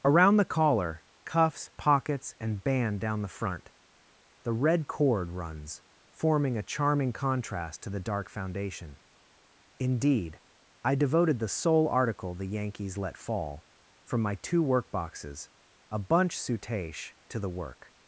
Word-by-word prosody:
Around 175 Hz, +9 st, +8 dB
the 205 Hz, -, +6 dB
collar, 110 Hz, -, +2 dB, 0.2 s
cuffs, 160 Hz, -2 st, +2 dB
pockets, 145 Hz, -1 st, +2 dB
and 110 Hz, -3 st, -4 dB
band 120 Hz, -7 st, +1 dB
down 110 Hz, -1 st, -1 dB
the 100 Hz, -4 st, -6 dB
front, -, -, -5 dB, 0.7 s
the 115 Hz, -, -2 dB
red 155 Hz, +6 st, +3 dB
cord 120 Hz, -, +2 dB
runs, 80 Hz, -3 st, -8 dB, 0.3 s
forming 145 Hz, -6 st, +1 dB
a 105 Hz, -, -3 dB
charming 145 Hz, -2 st, +1 dB
contrast 115 Hz, -, -3 dB
to -, -, -7 dB
the 100 Hz, -, -4 dB
dark 100 Hz, 0 st, -3 dB
foundation. 95 Hz, -6 st, -7 dB, 0.8 s
Indeed, 125 Hz, -, +1 dB, 0.4 s
I 135 Hz, +3 st, +3 dB
devoted 150 Hz, +2 st, +4 dB
the 110 Hz, -1 st, -2 dB
sole 160 Hz, -, +4 dB
article 115 Hz, -10 st, +1 dB
the 95 Hz, +2 st, -6 dB
Yankees 105 Hz, -1 st, -5 dB
let 95 Hz, -3 st, -4 dB
fall 75 Hz, +1 st, -6 dB, 0.4 s
from 120 Hz, -, -1 dB
my 105 Hz, -2 st, 0 dB
two 170 Hz, -, +1 dB
workboxes 85 Hz, -, -2 dB, 0.4 s
a 110 Hz, -, -2 dB
bunch 170 Hz, -, +3 dB
soutache 105 Hz, -8 st, -4 dB, 0.2 s
to 115 Hz, -, -5 dB
the 100 Hz, -2 st, -3 dB
work. 90 Hz, -2 st, -10 dB
110 Hz, 140 wpm, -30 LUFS, 95-145 Hz, 0.8 s, Around